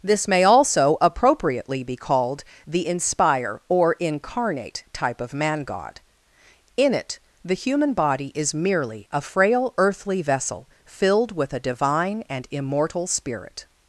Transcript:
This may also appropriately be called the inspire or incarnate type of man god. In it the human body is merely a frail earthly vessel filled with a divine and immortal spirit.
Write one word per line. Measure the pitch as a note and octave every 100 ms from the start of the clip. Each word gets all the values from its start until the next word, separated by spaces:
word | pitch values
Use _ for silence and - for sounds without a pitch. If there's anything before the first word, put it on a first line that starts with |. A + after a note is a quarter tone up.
This | F#3+ G#3 -
may | F#3
also | F#3 A#3+ C#4+ - C#3 D#3
appropriately | E3+ - B3 D4+ E3 A#2+ - C3+
be | B2
called | B2+ - C3+ B2 C#3+ - - -
the | E3+ E3
inspire | F3 - - E3+ C3+ A#2 G#2+ _
or | F3+ E3+
incarnate | - E3+ D3 - - A#3 C#3+ F#2+ - _
type | - C3 A#2+
of | B2
man | C#3 D3+ D3+
god. | C3 F#2 C2+ - _ _ _ _ _ _ _ -
In | C#4
it | D#3 - - _ _
the | F3
human | F#3 B3+ C#4+ D4
body | G3+ D3+ C3+ C#3
is | - D3+
merely | D3+ F3+ F#3 B2 A2 -
a | C#3+
frail | - F#3 G3 B3 B3+ -
earthly | F#3+ F#3+ G3+ F#3+
vessel | D3 C3+ - F#2+ - _
filled | _ - F#3+ G#3 A#3
with | F3 C#3
a | B2+
divine | C3 B2 C#3 D3+ F#3 G#3+ -
and | C3+ -
immortal | C#3+ C3+ C#3+ D#3+ F3 F3+
spirit. | - C#3+ A2 - - - _